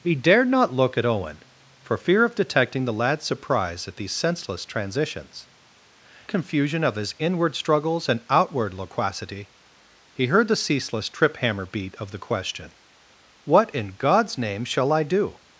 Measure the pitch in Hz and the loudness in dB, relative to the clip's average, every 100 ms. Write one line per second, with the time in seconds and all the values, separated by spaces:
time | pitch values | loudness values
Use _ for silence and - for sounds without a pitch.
0 | 175 147 160 214 262 262 240 131 131 131 | 0 2 6 6 6 4 2 4 2 2
1 | 120 110 80 76 - _ _ _ - 110 | 0 0 -4 -10 -20 _ _ _ -4 -2
2 | - 202 233 233 185 143 123 135 127 107 | 2 4 4 0 0 2 2 0 -2 0
3 | 120 151 - - - 127 90 87 - - | 0 -2 -4 -6 0 0 0 -6 -12 -10
4 | 98 - 165 175 - 90 - 117 98 110 | -8 -2 -2 -2 -8 -10 -6 -6 -4 -2
5 | 151 - 71 - - _ _ _ _ _ | -4 -6 -14 -20 -20 _ _ _ _ _
6 | - - - 196 - 147 143 165 151 107 | -20 -20 -4 -4 -2 0 0 0 0 -2
7 | 104 - 156 180 165 - - 151 156 165 | -8 -2 -2 0 0 -2 2 2 2 -2
8 | 151 113 - 143 185 139 104 92 92 - | 0 -2 2 2 2 -2 -4 -4 -6 -2
9 | 98 - 98 101 101 _ _ _ _ _ | -2 -4 -10 -12 -14 _ _ _ _ _
10 | _ - 123 185 220 220 - 143 - 110 | _ -2 2 4 4 0 2 -2 0 -4
11 | - - 156 - 123 101 92 107 95 - | -6 2 2 2 -2 -2 -4 -6 -8 -10
12 | 101 101 - 104 92 - 80 - _ _ | -10 -10 -4 -4 -4 -10 -16 -20 _ _
13 | _ _ _ _ - 170 226 139 104 92 | _ _ _ _ 2 4 4 -4 -6 -2
14 | 135 196 220 - 110 101 120 - 135 156 | 2 2 2 -4 -4 -4 -4 0 2 2
15 | 151 185 151 - _ | 2 0 -2 -6 _